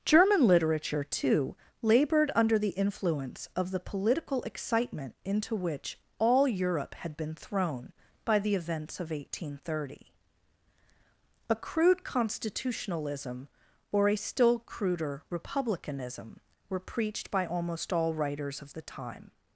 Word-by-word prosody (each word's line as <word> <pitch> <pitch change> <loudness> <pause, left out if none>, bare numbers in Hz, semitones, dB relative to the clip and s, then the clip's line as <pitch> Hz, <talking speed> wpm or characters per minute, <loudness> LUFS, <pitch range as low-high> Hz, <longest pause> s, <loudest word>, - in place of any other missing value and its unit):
German 355 - +8
literature, 160 -4 +3
too, 140 -1 +1 0.3
labored 285 +6 +5
under 225 -1 +5
the 210 -1 0
influence 180 -8 -2
of 185 0 -1
the 185 - -1
political 245 - 0
excitement 225 - -2
into 210 +3 -1
which 170 -8 -4 0.2
all 250 +5 +5
Europe 180 - -1
had 165 -3 -8
been 155 0 -5
thrown 165 -9 -3 0.3
by 220 -2 +4
the 205 0 +1
events 165 -3 -4
of 170 -3 -5
eighteen 145 0 -6
thirty. 155 -4 -5 1.4
A - - +5
crude 355 +3 +3
Constitutionalism, 170 - -3 0.4
or 205 0 +4
a 205 - +3
still 235 +3 +3
cruder 175 -10 -3
Republicanism, 165 - -4 0.3
were 190 -2 -3
preached 215 +3 -4
by 190 -2 +1
almost 170 +1 -3
all 165 -1 +1
writers 145 -2 -3
of 140 -1 -14
the 160 - -9
time. - - -10
180 Hz, 125 wpm, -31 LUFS, 155-220 Hz, 1.4 s, German